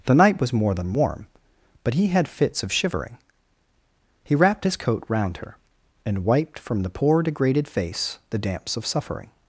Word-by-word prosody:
The 130 - +6
night 195 +4 +7
was 130 -2 0
more 105 -4 +2
than 90 0 -5
warm, - - 0 0.6
but 120 - 0
he 190 +8 +3
had 180 -5 +2
fits - - -1
of - - -6
shivering. - - -1 1.1
He 145 - +1
wrapped 190 +6 +4
his 190 -1 +1
coat 115 -4 -2
round 105 -6 -2
her, - - -15 0.5
and 100 -3 -3
wiped 145 +6 +1
from 105 -6 -3
the 95 - -4
poor 150 - +3
degraded 145 -2 +1
face 90 -11 -3
the 110 - -2
damps 95 -3 -4
of - - -6
suffering. - - -4
130 Hz, 185 wpm, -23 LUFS, 100-160 Hz, 1.1 s, night